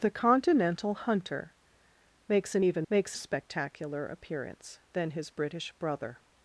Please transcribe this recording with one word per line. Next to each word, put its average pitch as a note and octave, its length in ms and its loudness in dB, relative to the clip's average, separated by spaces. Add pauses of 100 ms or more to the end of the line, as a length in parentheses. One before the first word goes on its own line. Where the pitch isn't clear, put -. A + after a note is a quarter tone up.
The G#3+ 80 2
Continental A#3 840 4
hunter F3+ 580 -2 (720)
makes G3+ 280 2
an F#3+ 100 4
even F3 260 2
makes G3+ 280 2
spectacular D3 920 -6
appearance - 760 -10 (120)
than E3 200 -2
his D3+ 180 -8
British D#3 500 -6
brother. C#3 400 -6 (240)